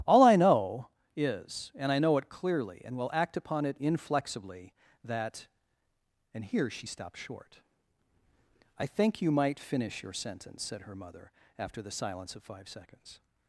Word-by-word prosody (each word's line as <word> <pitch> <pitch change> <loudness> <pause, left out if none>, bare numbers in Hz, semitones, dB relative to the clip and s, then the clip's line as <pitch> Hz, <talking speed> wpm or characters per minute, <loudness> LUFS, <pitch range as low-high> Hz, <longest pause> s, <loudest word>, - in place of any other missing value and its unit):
All 235 +4 +11
I 240 -4 +12
know 125 - +5 0.3
is, 145 -3 -4
and 140 0 -1
I 140 - +3
know 155 -1 +5
it 135 +1 -3
clearly, 140 - -3
and 125 +3 -9
will 125 +1 -3
act 165 +2 0
upon 155 -3 -2
it 140 - -3
inflexibly 135 - -3 0.3
that" 115 -1 -6 0.9
And 110 -1 -9
here 100 - 0
she - - -10
stopped - - -10
short. - - -13 1.2
"I 140 - -3
think 210 +8 +1
you 165 -3 +3
might 140 -1 +2
finish 120 -7 -4
your - - -12
sentence," - - -8
said - - -7
her 100 -2 -15
mother, 90 -3 -16 0.3
after 115 - -8
the 100 -1 -13
silence 95 -1 -6
of - - -18
five - - -16
seconds. - - -17
140 Hz, 165 wpm, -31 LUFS, 105-155 Hz, 1.2 s, I